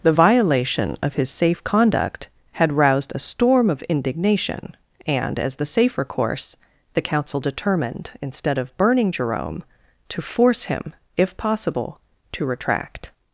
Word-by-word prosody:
The 165 -1 +6
violation 165 - +4
of 145 0 -2
his 135 -2 0
safe 170 +4 +1
conduct 220 +1 +2 0.2
had 165 -2 +2
roused 140 -2 +3
a 140 - -1
storm 245 -2 +4
of 145 -4 -2
indignation, 170 +7 -1 0.3
and - - -1
as 135 0 -3
the 145 - -2
safer 230 - +2
course, - - -2 0.4
the - - +1
council 150 -2 -2
determined, 145 - -3
instead 140 +1 -3
of 130 0 -5
burning 220 +1 +3
Jerome, 120 -9 -4 0.4
to - - -5
force 240 -1 +3
him, 160 - -5 0.2
if 185 +1 +1
possible, 220 0 -3 0.3
to - - -3
retract. - - -4
160 Hz, 140 wpm, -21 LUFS, 140-210 Hz, 0.4 s, The